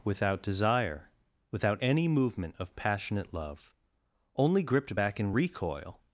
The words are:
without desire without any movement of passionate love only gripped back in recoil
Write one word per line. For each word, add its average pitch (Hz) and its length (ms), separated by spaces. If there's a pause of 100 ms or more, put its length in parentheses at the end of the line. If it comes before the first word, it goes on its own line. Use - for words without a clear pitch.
without 98 380
desire 101 720 (400)
without 104 300
any 147 260
movement 120 500
of - 200
passionate 104 580
love 76 400 (600)
only 175 260
gripped 131 320
back 101 260
in 101 140
recoil 90 680 (120)